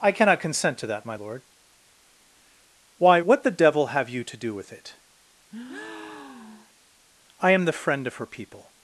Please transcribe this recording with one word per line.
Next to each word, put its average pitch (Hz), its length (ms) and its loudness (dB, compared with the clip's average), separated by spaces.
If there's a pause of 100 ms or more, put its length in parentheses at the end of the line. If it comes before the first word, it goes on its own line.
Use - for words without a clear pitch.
"I 208 100 4
cannot 196 280 4
consent 156 400 -4
to 123 80 -10
that, 107 180 -6
my 110 100 -10
lord." 107 300 -12 (1500)
"Why, 175 240 6
what 190 260 2
the 247 80 2
devil 151 360 4
have 127 220 -4
you 123 140 -8
to - 140 -14
do 110 160 -6
with 98 180 -12
it?" - 240 -20 (2500)
"I 185 120 4
am 185 140 4
the 160 80 0
friend 139 340 -4
of 117 80 -6
her 117 100 -8
people." - 480 -18 (100)